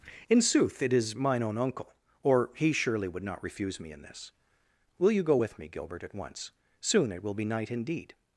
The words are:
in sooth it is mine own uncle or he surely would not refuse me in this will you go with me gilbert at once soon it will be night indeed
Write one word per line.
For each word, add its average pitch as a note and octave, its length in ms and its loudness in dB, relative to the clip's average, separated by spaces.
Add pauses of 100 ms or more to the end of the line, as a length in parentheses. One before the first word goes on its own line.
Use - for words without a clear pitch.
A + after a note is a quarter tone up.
(280)
in A#3+ 120 8
sooth - 400 2
it B2+ 120 2
is A2 220 2
mine B2+ 280 0
own A2 160 -2
uncle - 360 -4 (280)
or B2+ 320 4
he D#3 180 2
surely G#2+ 360 -2
would F2+ 140 -6
not F#2+ 200 -6
refuse F#2+ 380 -6
me D#2+ 120 -12
in D2 100 -16
this - 300 -18 (680)
will F#3 120 6
you G3+ 120 2
go D3+ 140 4
with A#2 240 2
me D#2 100 -12
gilbert F2 360 -10
at - 100 -12
once - 380 -12 (280)
soon C#3+ 320 2
it F2+ 120 -8
will G#2 100 -2
be G#2+ 120 -2
night A2 260 -2
indeed A#2+ 420 -6 (240)